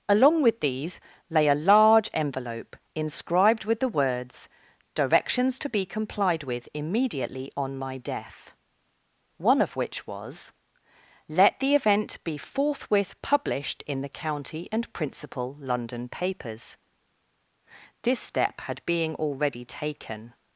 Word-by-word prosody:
Along 275 +11 +7
with 230 -4 +4
these 145 +5 -1 0.3
lay 155 -2 +4
a 145 - +6
large 215 +7 +7
envelope, 130 -6 -4 0.2
inscribed 180 +7 +2
with 225 +1 0
the 260 - +1
words 125 - -1 0.5
'Directions 255 +1 +3
to 285 - -2
be 205 -6 0
complied 190 -4 -1
with 120 -2 -5
immediately 150 - -2
on 135 -1 -3
my 135 0 -5
death.' 125 - -8 0.8
One - - +4
of - - 0
which - - -4
was, - - -4 0.8
'Let 185 +6 +5
the 275 +1 +3
event 215 -6 +3
be 160 -3 -4
forthwith 270 - -1
published 285 - 0
in 140 -2 -3
the 140 - -5
county 155 +3 -5
and 225 +1 -2
principal 140 -3 -3
London 125 -2 -4
papers.' 135 - -3 1.3
This 250 +1 +2
step - - 0
had - - -7
being 165 -2 0
already 145 -4 -2
taken. 120 -5 -7
155 Hz, 125 wpm, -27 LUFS, 135-215 Hz, 1.3 s, Along